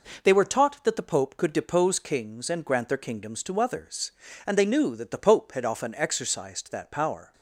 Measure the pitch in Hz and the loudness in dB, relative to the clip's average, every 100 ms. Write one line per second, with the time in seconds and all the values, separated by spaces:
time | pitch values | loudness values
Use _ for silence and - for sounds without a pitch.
0 | - - 196 196 185 247 277 - 226 220 | -18 0 4 4 4 4 2 2 -2 -2
1 | - 147 135 - 165 151 - 175 180 180 | -2 0 0 -2 -2 -2 0 2 2 0
2 | - 139 107 113 123 170 147 127 117 135 | -4 -6 -6 -10 -6 -6 -2 -2 0 -4
3 | - 113 107 110 - 185 240 - 78 - | -4 -8 -8 -10 -6 -2 -2 -4 -10 -10
4 | - _ - - - 202 202 277 226 113 | -10 _ -20 -12 0 2 4 2 0 -2
5 | 113 - 190 220 - 131 117 113 120 110 | -8 2 6 6 4 -4 -2 -4 -6 -4
6 | 156 - 123 - 98 95 - 107 - 143 | -2 -2 -4 -6 -6 -12 -10 -10 -8 -4
7 | 156 87 87 _ | -4 -4 -12 _